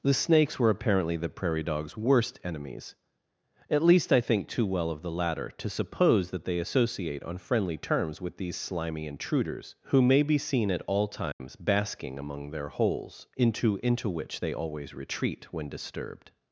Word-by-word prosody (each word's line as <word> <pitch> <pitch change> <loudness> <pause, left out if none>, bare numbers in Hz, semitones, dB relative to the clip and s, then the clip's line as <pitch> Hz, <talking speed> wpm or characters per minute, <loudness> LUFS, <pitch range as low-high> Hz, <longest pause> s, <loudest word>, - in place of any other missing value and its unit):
The 140 0 +4
snakes 155 +1 +4
were 115 -3 +5
apparently 95 -4 +1
the 85 0 -3
prairie 80 -4 -2
dog's 75 +1 -4
worst 125 +2 +3
enemies, 75 -7 -8 0.8
at 150 +2 +3
least 175 -1 +7
I 125 - +8
think 115 -4 0
too 115 - 0
well 90 -4 -1
of 80 -1 -6
the 85 - -5
latter 85 -4 -2
to - - -7
suppose 90 -2 +2
that 90 -4 -5
they 90 -1 -1
associate 90 - 0
on 85 +2 -7
friendly 95 -5 -1
terms 80 +3 -1
with 90 -1 -7
these 90 -3 -5
slimy 80 -3 -4
intruders, 70 -1 -3
who 135 - +5
may 135 +3 +6
be 150 0 +3
seen 120 -8 0
at 90 - -2
all 100 +2 +2
times 65 -10 -7
basking 100 -9 -1
among 70 0 -8
their 70 -2 -6
holes, - - -2
into 115 -4 +2
into 120 -2 +1
which 85 -5 -5
they - - -3
always 75 -3 -6
retreat 70 0 -4
when 80 -3 -5
disturbed. - - -9
90 Hz, 180 wpm, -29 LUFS, 80-115 Hz, 0.8 s, I